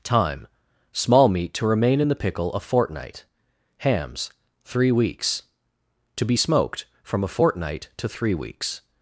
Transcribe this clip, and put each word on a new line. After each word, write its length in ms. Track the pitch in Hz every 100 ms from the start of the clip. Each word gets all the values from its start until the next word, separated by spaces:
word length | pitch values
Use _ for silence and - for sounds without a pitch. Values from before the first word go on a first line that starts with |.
Time 440 | - 120 82 69 - _ _ _ _
Small 360 | - - 127 131
meat 240 | 90 85
to 140 | - 110
remain 340 | 110 120 135
in 80 | 147
the 80 | 139
pickle 360 | 101 85 87
a 60 | 98
fortnight, 680 | - 123 - 76 64 - _ _ _ _ _ _
hams 540 | 139 101 67 71 - _ _ _
three 280 | - 123 127
weeks; 500 | 120 110 - - - _ _ _ _ _ _ _ -
to 80 |
be 140 | 110 120
smoked 500 | - 156 71 - - _
from 220 | - 101
a 100 | 98
fortnight 540 | - 165 90 78 76 - -
to 120 | 110
three 280 | - 113 85
weeks. 460 | 58 - - - _ _